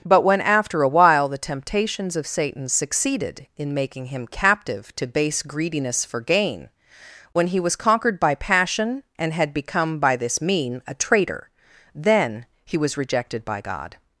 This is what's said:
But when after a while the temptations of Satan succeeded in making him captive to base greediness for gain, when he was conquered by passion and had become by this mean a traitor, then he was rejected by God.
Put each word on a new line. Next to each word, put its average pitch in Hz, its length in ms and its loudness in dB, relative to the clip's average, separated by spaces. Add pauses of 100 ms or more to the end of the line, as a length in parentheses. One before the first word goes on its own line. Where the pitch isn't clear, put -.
But 185 180 6
when 196 200 4
after 208 400 2
a 139 80 4
while 156 380 6
the 139 100 -6
temptations 185 760 -4
of 156 100 -4
Satan 139 440 -4
succeeded 151 840 -2
in 143 180 -6
making 135 340 -4
him 127 200 -8
captive 190 680 -2
to 131 120 -4
base 151 360 -2
greediness 147 640 -4
for 120 160 -6
gain, 156 480 -2 (640)
when 175 140 2
he 185 120 -2
was 175 160 0
conquered 226 440 0
by 151 160 2
passion 214 680 0 (140)
and 160 160 -2
had 156 200 -2
become 160 460 -2
by 135 160 4
this 120 260 -4
mean 147 460 -2
a 131 60 -10
traitor, - 560 -2 (440)
then 147 520 0 (200)
he - 120 -4
was 147 200 -2
rejected 123 480 -4
by 104 160 -6
God. 87 360 -10 (220)